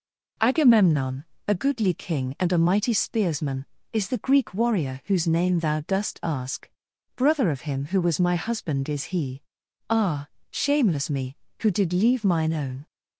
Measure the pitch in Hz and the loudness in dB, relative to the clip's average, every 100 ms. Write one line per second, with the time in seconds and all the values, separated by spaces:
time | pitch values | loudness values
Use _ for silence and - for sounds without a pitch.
0 | _ _ _ _ 233 269 277 226 185 147 | _ _ _ _ 0 4 6 6 4 2
1 | 131 131 - - - 196 277 269 202 175 | -2 -6 -12 -10 -4 0 0 0 0 -2
2 | - 151 131 - 180 170 170 202 220 220 | -4 -2 -2 -2 0 2 2 2 0 -4
3 | - 226 185 147 143 135 135 - _ 220 | -2 -2 -2 -2 -4 -4 -8 -18 _ -6
4 | 190 240 - 277 - 185 240 208 135 131 | -2 -4 2 2 2 -2 0 0 -2 -4
5 | - 190 165 165 180 180 156 156 151 190 | -2 0 2 2 2 2 0 -2 -2 -4
6 | 214 - 165 139 131 - - _ _ _ | -4 -6 -4 -4 -4 -10 -14 _ _ _
7 | _ - 269 311 202 135 147 135 143 190 | _ 0 0 2 0 0 -2 -4 0 0
8 | 170 160 175 175 - 233 - 139 135 147 | 0 2 0 0 -2 -4 -2 -2 -2 -4
9 | - 180 135 131 _ _ _ _ _ 226 | -2 -2 -2 -6 _ _ _ _ _ 0
10 | 196 147 143 - - - - 294 226 147 | 0 -2 -6 -18 -14 -6 0 2 2 0
11 | - 139 131 - - _ 220 202 180 180 | -2 -2 -4 -8 -20 _ -2 0 0 2
12 | 226 247 196 170 160 160 139 131 151 _ | 2 2 2 2 0 0 -4 -6 -12 _
13 | _ | _